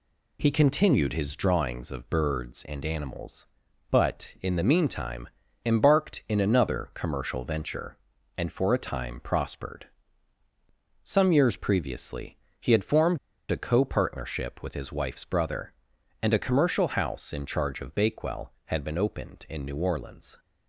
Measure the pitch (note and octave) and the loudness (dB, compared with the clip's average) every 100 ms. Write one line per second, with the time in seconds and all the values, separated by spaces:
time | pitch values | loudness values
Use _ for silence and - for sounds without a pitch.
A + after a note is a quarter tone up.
0 | _ _ _ - D3 - D3 - G3+ A2+ | _ _ _ 0 0 4 4 6 4 4
1 | C#2 D#2 C#2+ - G2 F2 C2+ A#1+ B1+ C2 | 2 0 -4 0 2 2 0 -4 -8 -10
2 | - D#2+ D2+ C2 B1 - - C#2+ D#2 D#2+ | -2 0 2 0 -6 -10 -8 -6 -4 -4
3 | C#2 - A1 - - _ _ _ _ B2+ | -6 -8 -12 -12 -16 _ _ _ _ 4
4 | D#2 - - - F#2+ F2+ F#2+ F3 D#3 - | 4 0 -14 -6 -2 0 4 4 2 -2
5 | A#1 A#1 A#1 _ _ _ A#2 A2+ C#3 D3+ | -4 -8 -10 _ _ _ 0 4 6 4
6 | - - - G#2 G2+ B2 G#2+ A#1+ G#1 - | 2 -8 -2 2 4 4 2 -2 -6 -6
7 | F2 C#2 C2 C2 B1+ D#2 D2+ D#2+ D#2+ - | -4 -4 -4 -6 -4 -4 -4 -8 -10 -16
8 | _ _ _ - E2+ - G2 B2+ - B1+ | _ _ _ -6 -6 0 0 0 0 -4
9 | A#1+ A#1+ - E2+ C#2 - - - - _ | -6 -8 -2 -2 -2 -6 -10 -12 -18 _
10 | _ _ _ _ _ _ _ _ _ _ | _ _ _ _ _ _ _ _ _ _
11 | - G3 F#3+ D#3 C3 - - F#2+ C#2 B1 | 0 2 6 6 4 2 0 0 0 -8
12 | - B1 G#1+ _ _ _ - A2+ - D3+ | -6 -8 -10 _ _ _ 2 2 4 2
13 | E3 E3+ _ _ - D#2 - B2 C#3 - | 2 -2 _ _ -6 -4 2 2 4 0
14 | F#2+ C2+ A#1+ - B1 - C#2+ D2 C2+ D2 | 0 -2 -8 -6 -6 -8 -8 -6 -6 -4
15 | C#2 - - F2 D#2 A#1+ - _ _ _ | -4 -4 -2 0 0 -4 -8 _ _ _
16 | _ _ A2 G#2+ - B2+ F3 - E3+ - | _ _ 0 2 2 2 2 2 0 0
17 | D2+ G#1 - C#2+ C#2+ - C#2+ C2 C2 - | -2 -4 -6 -6 -4 -2 -2 -4 -6 0
18 | G#2+ - B1+ G#1+ A1+ _ _ D#2+ C#2+ D#2+ | 0 0 -8 -6 -10 _ _ -4 -2 -2
19 | G#2 - A1 G1+ - D#2 C#2 C#2+ F2+ D#2 | -2 -2 -10 -14 -10 -6 -4 -2 -2 -2
20 | A1 G#1 - - _ _ | -6 -12 -14 -14 _ _